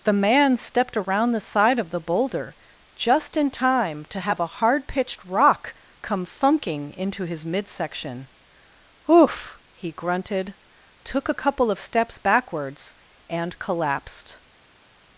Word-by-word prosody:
The 210 - +3
man 250 +7 +5
stepped 245 0 -1
around 205 +3 +1
the 230 -2 0
side 215 +5 +3
of 205 -8 -3
the 175 - -3
boulder 175 +11 -2 0.4
just 290 +6 +1
in 290 -3 +2
time 235 - 0
to 195 - -8
have 205 +1 -2
a 170 -1 -4
hard 260 +5 +2
pitched 260 -6 -3
rock 205 +11 +3 0.3
come 195 -4 -3
thunking 180 - 0
into 190 0 -5
his 165 -2 -7
midsection. 165 -8 -6 0.8
"Oof!" 330 -4 +6 0.2
he 170 -3 -8
grunted, 185 +4 -4 0.5
took 275 +3 -3
a 300 - +1
couple 270 -3 +1
of 195 -2 -1
steps 230 0 -1
backwards, 165 - -1 0.3
and 170 +1 -5
collapsed. 160 -7 -4
200 Hz, 135 wpm, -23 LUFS, 170-250 Hz, 0.8 s, Oof